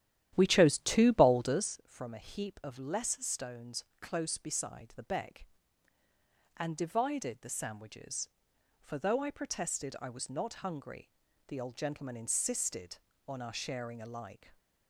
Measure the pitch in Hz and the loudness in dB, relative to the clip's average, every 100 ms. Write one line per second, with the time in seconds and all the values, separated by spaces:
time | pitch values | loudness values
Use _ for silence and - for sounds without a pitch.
0 | _ _ _ - 190 - 160 - - - | _ _ _ 4 6 10 10 8 2 6
1 | 233 226 131 123 123 147 - - _ - | 8 10 10 10 2 0 -2 -8 _ -12
2 | 123 110 - - 202 - 143 123 135 196 | -10 -10 -12 -8 -8 -8 -12 -10 -6 -4
3 | 240 - - - 123 120 120 120 - _ | -4 -4 -4 -6 -6 -10 -8 -10 -10 _
4 | - 170 165 - - - - 117 117 - | -6 -4 -2 -6 -4 -4 -4 -10 -14 -16
5 | 113 180 - - - _ _ _ _ _ | -4 -4 -4 -14 -20 _ _ _ _ _
6 | _ _ _ _ _ - 170 156 165 226 | _ _ _ _ _ -6 -4 -2 -2 0
7 | 269 294 131 110 120 - 120 107 110 - | 0 -2 -6 -8 -10 -8 -8 -10 -14 -16
8 | - - - _ _ _ _ _ - 147 | -10 -8 -8 _ _ _ _ _ -8 -2
9 | 190 247 285 - 294 - 170 - 139 - | 2 2 0 -6 -8 -4 -4 -4 -6 -8
10 | 131 120 - 135 220 - 190 151 127 123 | -10 -10 -6 -4 -4 -4 -6 -6 -8 -14
11 | - _ _ _ - 139 127 120 151 147 | -16 _ _ _ -10 -6 -6 -4 -4 -4
12 | 135 120 117 - - 247 - 113 90 - | -8 -8 -2 -2 0 -2 -4 -6 -12 -18
13 | _ _ - 135 120 - - 127 120 117 | _ _ -10 -8 -6 -6 -6 -6 -6 -8
14 | 110 117 104 - - - _ _ | -10 -10 -12 -16 -20 -20 _ _